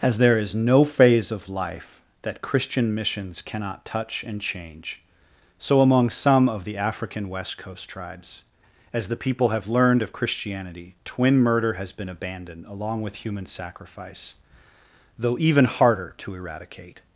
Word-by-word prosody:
As 125 Hz, -4 st, +2 dB
there 120 Hz, -2 st, +6 dB
is 105 Hz, -1 st, -4 dB
no 125 Hz, +6 st, +6 dB
phase 125 Hz, -7 st, +5 dB
of 105 Hz, -2 st, -7 dB
life 95 Hz, -2 st, -8 dB, 0.2 s
that -, -, -7 dB
Christian 125 Hz, -4 st, 0 dB
missions 100 Hz, -4 st, -4 dB
cannot 100 Hz, -3 st, -8 dB
touch 110 Hz, 0 st, -5 dB
and 105 Hz, -2 st, -8 dB
change, 85 Hz, -5 st, -7 dB, 0.6 s
so 140 Hz, -1 st, +3 dB
among 130 Hz, -2 st, +6 dB
some 130 Hz, +1 st, +5 dB
of 105 Hz, -5 st, -6 dB
the 105 Hz, +3 st, -8 dB
African 105 Hz, -1 st, -5 dB
West 95 Hz, 0 st, -7 dB
Coast -, -, -12 dB
tribes, -, -, -11 dB, 0.5 s
as 115 Hz, -5 st, -2 dB
the 115 Hz, -, -2 dB
people 125 Hz, -1 st, 0 dB
have 110 Hz, -2 st, -3 dB
learned 125 Hz, +1 st, +4 dB
of 110 Hz, -, -5 dB
Christianity, 95 Hz, -6 st, -6 dB
twin 130 Hz, +2 st, +3 dB
murder 115 Hz, -2 st, +3 dB
has 95 Hz, -1 st, -8 dB
been 100 Hz, -2 st, -10 dB
abandoned 90 Hz, -2 st, -11 dB
along 105 Hz, +2 st, -6 dB
with 105 Hz, -1 st, -8 dB
human 100 Hz, -3 st, -8 dB
sacrifice, -, -, -9 dB, 0.9 s
though 120 Hz, +1 st, 0 dB
even 155 Hz, -4 st, +6 dB
harder 115 Hz, -6 st, +2 dB
to 100 Hz, -, -10 dB
eradicate. 90 Hz, 0 st, -14 dB
110 Hz, 155 wpm, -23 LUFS, 95-120 Hz, 0.9 s, there